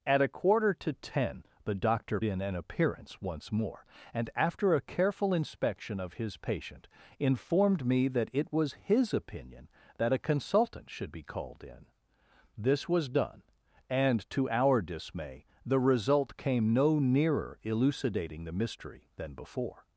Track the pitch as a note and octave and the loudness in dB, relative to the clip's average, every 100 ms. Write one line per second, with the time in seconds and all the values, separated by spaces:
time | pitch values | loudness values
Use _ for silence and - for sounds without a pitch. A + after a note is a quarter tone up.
0 | - C#3 C#3 - F3+ A3 G#3+ F3 - C#3+ | 2 4 2 2 2 4 2 0 -4 -6
1 | - D3 A2 - - _ - G2 A2 A2+ | -4 0 0 -4 -18 _ -6 0 2 0
2 | - G#2 G#2+ F#2+ G2 F2+ - - D#3+ - | 0 -2 0 0 -2 -4 -6 0 0 0
3 | - - F#2+ D#2+ - G#2+ A2 - - - | -14 -8 -6 -6 -2 -2 -2 -6 -20 -20
4 | - A#2 A#2 - D#3+ - G3+ D3+ - - | -8 -6 -4 0 -2 0 2 2 0 0
5 | F#3+ - G3 F3+ D3 - B2 G2 - G2 | 0 0 -2 0 -2 -2 -4 -2 -8 -6
6 | F#2 - A2 - - F2+ - D2+ - - | -6 -4 -6 -6 -6 -6 -6 -16 -20 -20
7 | - _ C3+ B2+ - F3 G3+ F#3+ B2 B2+ | -20 _ 0 0 0 2 2 2 2 2
8 | C3 B2+ A2+ C3+ D#3 D#3 D3+ - - A3+ | 2 0 0 -2 -2 -2 -2 -4 2 2
9 | A#3 A2+ - E2 B1+ - D#2 _ - - | 2 -2 -4 -14 -14 -18 -20 _ -20 -4
10 | A#2 B2+ - D3 - G#3 A#3+ - - - | 0 0 0 -2 2 2 2 -4 -14 -10
11 | D#2 D#2+ D2+ - C2 B1 C#2 B1 - _ | -8 -10 -10 -8 -8 -12 -16 -18 -20 _
12 | _ _ _ _ _ - A2 C#3 - F3 | _ _ _ _ _ -2 0 0 2 0
13 | C#3 C3+ A2+ - _ _ _ _ _ C3 | 2 -2 -2 -6 _ _ _ _ _ 2
14 | C3+ A#2 - - C3 A#2 C3+ B2+ E2 D#2+ | 2 2 0 -2 0 2 4 4 0 -8
15 | - E2+ D2 C2+ _ _ - C3+ C3 B2+ | -8 -8 -10 -12 _ _ 0 2 4 4
16 | G2+ C#3+ C3+ - C#3+ B2+ A2 A#2+ D3 D3+ | 4 2 2 -4 -2 2 2 4 4 4
17 | C3 C3 D#3+ C3 B1+ C#2+ A2 A2 C3+ C#3 | 4 4 4 0 -4 -8 -4 2 2 2
18 | A#2+ G2 E2 D#2 E2 F2 A2+ - - - | -2 -2 -4 -6 -6 -2 -2 -4 -14 -16
19 | _ - D#2+ C2+ B1+ - A#2+ - _ | _ -10 -10 -10 -10 -6 -8 -10 _